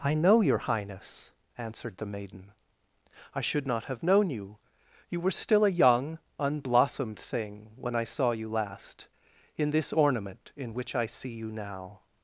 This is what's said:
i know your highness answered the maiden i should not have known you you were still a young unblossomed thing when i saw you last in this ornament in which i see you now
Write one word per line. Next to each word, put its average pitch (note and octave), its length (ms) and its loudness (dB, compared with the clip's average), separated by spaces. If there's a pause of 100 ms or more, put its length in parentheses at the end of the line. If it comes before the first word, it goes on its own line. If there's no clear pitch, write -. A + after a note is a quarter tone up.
i D3 120 2
know F#3 260 6
your C3+ 160 4
highness G2+ 720 -4 (300)
answered A2+ 380 -8
the G#2 100 -4
maiden G2+ 460 -10 (840)
i C#3 60 0
should C3+ 260 -2
not A#2 180 0
have B2+ 180 -6
known G3 280 4
you G#2 280 -6 (520)
you F3 100 -4
were E3+ 120 0
still G#3+ 340 4
a G3+ 40 4
young D3 500 4 (200)
unblossomed C3+ 800 2
thing G#2+ 560 -8
when A#2+ 200 -4
i A#2 100 0
saw B2 260 0
you A2 180 -4
last G#2 580 -4 (500)
in D3+ 140 2
this D#3 200 0
ornament B2+ 640 0
in A#2 180 -8
which B2 220 -6
i A#2+ 100 2
see - 280 -8
you A2 180 -6
now G2+ 480 -8 (240)